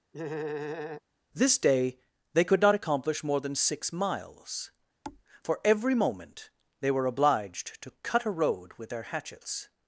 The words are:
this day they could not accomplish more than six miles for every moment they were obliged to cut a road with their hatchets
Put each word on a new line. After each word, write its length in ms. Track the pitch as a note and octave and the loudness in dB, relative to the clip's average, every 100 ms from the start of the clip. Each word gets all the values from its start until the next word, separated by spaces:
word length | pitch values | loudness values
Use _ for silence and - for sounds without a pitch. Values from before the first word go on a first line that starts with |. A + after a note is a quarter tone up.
| _ C#3+ D#3+ D#3 D3+ D3 D3 D#3+ D3+ - _ _ _ | _ -10 -8 -6 -4 -6 -6 -8 -8 -10 _ _ _
this 220 | D3+ B3 - | 0 2 4
day 420 | D3+ C3 B2+ - _ _ _ | 4 4 0 -4 _ _ _
they 100 | D#3+ | 0
could 160 | F3 F#3+ | 4 6
not 160 | G3+ | 6
accomplish 500 | G3+ - C#3 D#3 D3+ | 4 0 -2 0 -4
more 160 | D3+ C#3+ | -2 -2
than 160 | C#3 C#3 | -2 -2
six 360 | - D3 - | -2 -2 -6
miles 800 | E3+ G3 A#2+ F2+ - - - - _ _ _ - - _ - | -4 -2 -4 -8 -18 -14 -12 -12 _ _ _ -18 -18 _ -12
for 160 | - D#3 | -4 0
every 320 | G#3 G#3+ B3 | 4 4 2
moment 540 | B3 E3 G2 E2 - - _ _ _ | 2 0 -2 -14 -18 -20 _ _ _
they 100 | C#3 | 0
were 140 | C3+ | 0
obliged 760 | C3 B2 D3 A#2+ G2+ E2+ - - | 0 4 4 4 -2 -12 -14 -14
to 100 | C3 _ | -18 _
cut 220 | - A#3 | -2 -2
a 60 | A3 | -2
road 420 | E3 D3+ F#2 F2+ | 0 0 0 -8
with 160 | - A2+ | -14 -8
their 140 | A#2 | -8
hatchets 680 | A2 D#3+ - - - - - _ | -6 -8 -10 -16 -12 -12 -12 _